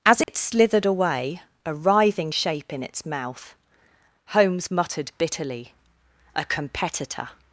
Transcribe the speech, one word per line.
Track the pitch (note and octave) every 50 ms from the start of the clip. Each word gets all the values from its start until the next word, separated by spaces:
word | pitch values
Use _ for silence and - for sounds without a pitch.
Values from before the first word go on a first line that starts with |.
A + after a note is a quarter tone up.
| _
As | G#3+ A#3+ -
it | D#4+ - -
slithered | - - - - G#3 A3+ A3 - G#3+ G3+
away, | G3 F#3+ F#3 F#3 E3+ C#3+ B2+ B2+ C#3 E3+ F3+ - _ _ _ _
a | E3 D3+
writhing | D3 D#3 F#3+ G3+ G#3+ G#3+ G#3 G3+ - D#3+ D#3
shape | D3+ - - F#3 D#3 D3 - -
in | D3+ C3+ B2+
its | - - - -
mouth, | E3 D3+ C#3 B2+ B2 B2+ - - - - _ _ _ _ _ _ _ _ _ _ _ _ _ _
Holmes | - - G#3+ G3+ F#3+ F3+ F3+ - -
muttered | F#3 F3+ E3+ - - D#3+ C#3+ - _ _
bitterly: | E3 D#3 - - D#3 C3+ B2+ A#2+ B2 - _ _ _ _ _ _ _ _ _ _ _ _ _
"A | D3 D3
competitor!" | _ - D#3+ D3 C#3 - - F#3 D#3+ - - C#3 - - - - - - _ _ _